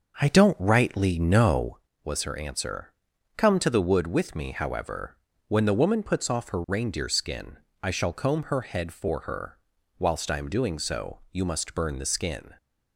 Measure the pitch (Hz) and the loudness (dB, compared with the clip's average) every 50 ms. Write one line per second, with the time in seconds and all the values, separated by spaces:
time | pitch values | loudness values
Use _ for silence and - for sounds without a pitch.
0 | _ _ _ - 143 147 - 190 202 202 - - 90 98 110 123 120 85 - 95 | _ _ _ 0 0 6 8 8 8 8 4 2 2 4 6 6 4 2 0 0
1 | 98 95 87 82 85 85 95 113 120 104 71 64 60 58 - _ _ _ _ _ | 0 2 2 2 2 4 6 6 6 6 4 2 -2 -4 -10 _ _ _ _ _
2 | _ 76 76 - - - 65 - 76 71 65 - - - 50 50 50 _ _ _ | _ -6 -6 -6 -6 -6 -8 -8 -10 -8 -8 -8 -8 -8 -8 -10 -12 _ _ _
3 | _ _ _ _ _ _ _ - - 214 196 180 - 160 120 107 87 87 98 92 | _ _ _ _ _ _ _ 4 4 4 4 4 2 2 2 2 4 4 2 2
4 | 80 82 92 156 190 - - 82 71 65 - - 78 67 62 57 53 - 50 50 | 2 0 -2 -4 -4 -4 -8 -8 -8 -8 -6 -6 -6 -4 -4 -6 -6 -8 -10 -10
5 | 50 - _ _ _ _ _ _ _ _ 104 107 107 104 101 104 147 190 226 226 | -10 -12 _ _ _ _ _ _ _ _ 2 2 4 4 4 4 4 2 2 -2
6 | 196 - - - - - 127 120 - - - 90 85 - 95 107 120 117 - 76 | 0 -2 -4 -2 -2 -4 -4 -4 -4 -6 -6 -6 -4 -2 -4 -2 -2 -4 -4 -6
7 | 65 60 - - - - 67 57 - - - - _ _ _ _ - 95 90 - | -6 -4 -4 -4 -4 -6 -8 -8 -10 -14 -18 -20 _ _ _ _ -6 -4 -2 -2
8 | - 87 85 - - 131 151 160 143 - 143 131 117 - - 92 85 85 - - | -2 -4 -4 -2 -2 -2 -2 -2 -2 -4 -6 -6 -6 -6 -6 -6 -6 -6 -8 -6
9 | - 92 78 65 - - - - 50 - - _ _ _ _ _ _ _ _ _ | -4 -4 -4 -4 -6 -8 -10 -10 -10 -14 -16 _ _ _ _ _ _ _ _ _
10 | 87 85 80 - - - 80 73 71 69 82 117 131 101 80 76 - - 73 57 | 0 0 0 0 -4 -4 -4 -4 -4 -4 -2 -2 -2 -2 -4 -4 -6 -6 -6 -6
11 | 50 50 - - - _ - 90 95 87 80 - - - _ 85 82 78 69 65 | -6 -10 -12 -16 -20 _ -4 -2 -2 -2 -2 -4 -6 -6 _ -4 -4 -4 -4 -6
12 | 67 - - - - 175 143 - - - - _ _ _ _ _ _ _ _ | -6 -6 -4 -4 -4 -6 -6 -8 -12 -18 -20 _ _ _ _ _ _ _ _